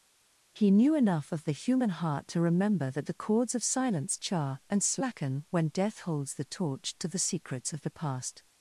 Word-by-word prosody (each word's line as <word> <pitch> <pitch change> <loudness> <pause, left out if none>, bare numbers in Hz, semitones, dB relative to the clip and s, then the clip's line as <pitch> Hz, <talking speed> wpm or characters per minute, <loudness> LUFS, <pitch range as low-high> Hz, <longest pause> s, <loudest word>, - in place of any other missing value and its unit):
He 210 -2 +5
knew 235 +10 +7
enough 190 - +2
of 165 -1 -5
the 155 - 0
human 250 - +1
heart 165 -5 -3
to 170 - -1
remember 170 -4 +2
that 145 0 -5
the 180 - -5
cords 225 +5 +1
of 240 -3 -2
silence 235 - +1
char 140 -8 -3
and 200 -2 +2
slacken 150 - -1
when 165 -4 +1
Death 195 +7 -1
holds 150 -6 -4
the 150 - -6
torch 140 -1 -4
to 185 - -4
the 180 0 -1
secrets 165 -3 -2
of 155 - -7
the 160 - -5
past. 135 -5 -6
175 Hz, 195 wpm, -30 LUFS, 145-205 Hz, -, knew